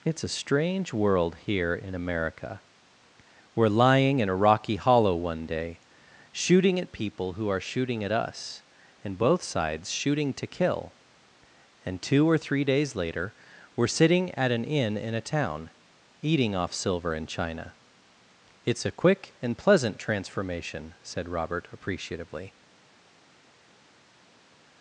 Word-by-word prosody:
"It's 160 0 -2
a - - -3
strange 170 +4 0
world 95 -6 +2
here 90 -5 0
in 95 +1 -10
America. 85 -3 -5 0.9
We're 115 -1 +4
lying 130 +5 +6
in 105 -5 +1
a 95 - 0
rocky 110 +3 +4
hollow 115 -4 +5
one 85 -1 -4
day, 80 +1 -6 0.5
shooting 185 +1 +4
at 180 - -7
people 95 -4 -6
who 105 +2 -4
are 95 -1 0
shooting 125 0 -3
at 100 - -4
us, 115 - -4 0.4
and 95 -3 -8
both 175 - +3
sides 80 +3 -3
shooting 145 -1 0
to - - -8
kill, - - -2 0.9
and 90 -1 -7
two 145 +2 +4
or 160 -1 +5
three 145 -2 -1
days 140 -1 +1
later 85 -3 -4 0.4
we're 120 0 +2
sitting 175 +5 +4
at 130 -1 +1
an 115 -1 0
inn 125 -6 0
in 115 +2 -6
a 115 - -2
town, 80 - -3 0.5
eating 130 -10 +2
off 90 -1 -2
silver 90 -4 -2
and 80 0 -7
china." 80 -3 -7 0.9
"It's - - -1
a - - -4
quick 190 +3 +3
and 120 -2 -3
pleasant 165 - +4
transformation," 90 -6 -6
said 90 -2 -8
Robert, 85 -2 -4
appreciatively. - - -9
110 Hz, 140 wpm, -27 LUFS, 90-140 Hz, 0.9 s, lying